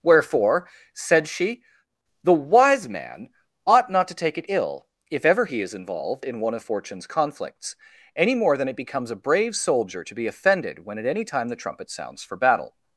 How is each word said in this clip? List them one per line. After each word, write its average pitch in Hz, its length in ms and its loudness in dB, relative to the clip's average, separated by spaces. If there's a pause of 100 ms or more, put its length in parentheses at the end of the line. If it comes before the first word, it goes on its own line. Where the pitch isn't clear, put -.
'Wherefore,' 151 640 4 (260)
said 160 340 2
she, 214 360 -4 (600)
'the 180 100 6
wise 202 560 4
man 67 400 -12 (360)
ought 240 240 6
not 185 200 2
to 180 40 -14
take 160 240 -2
it 165 100 -10
ill, 92 400 -2 (240)
if 143 120 -4
ever 190 220 4
he 120 160 -6
is 95 120 -6
involved 92 520 -6
in 120 160 -8
one 113 140 -2
of 113 100 -10
fortune's 101 440 -8
conflicts, - 680 -6 (400)
any 214 180 2
more 185 240 2
than 135 100 -4
it 123 80 -6
becomes 123 360 -8
a 110 40 -6
brave 196 400 -2
soldier 101 480 -2
to 104 120 -16
be 113 120 -6
offended 123 580 -2
when 104 120 -12
at 110 80 -10
any 190 200 -2
time 123 240 -6
the 120 60 -8
trumpet - 340 -12
sounds 67 340 -14
for 92 140 -12
battle. 101 400 0 (180)